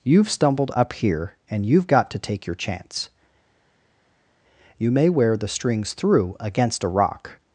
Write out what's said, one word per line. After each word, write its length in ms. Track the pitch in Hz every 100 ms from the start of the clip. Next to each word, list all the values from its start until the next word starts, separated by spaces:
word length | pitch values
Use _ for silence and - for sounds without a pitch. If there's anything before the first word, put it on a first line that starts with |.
You've 280 | 123 175 208
stumbled 400 | - 147 135 139
up 200 | - 123
here 400 | - 107 78 87 _ _
and 160 | 107 104
you've 220 | 170 180
got 220 | 180 -
to 80 | 107
take 260 | - 104 -
your 100 | 85
chance. 540 | - 90 - - - _ _ _ _ _ _ _ _ _ _ _ _ _ _ _ _ _
You 140 | 113
may 180 | 131 165
wear 280 | 160 113 110
the 120 | 104
strings 440 | - 127 110 104
through 440 | - 196 165 92 -
against 460 | 107 98 120 -
a 40 | 98
rock. 520 | 92 98 - - - _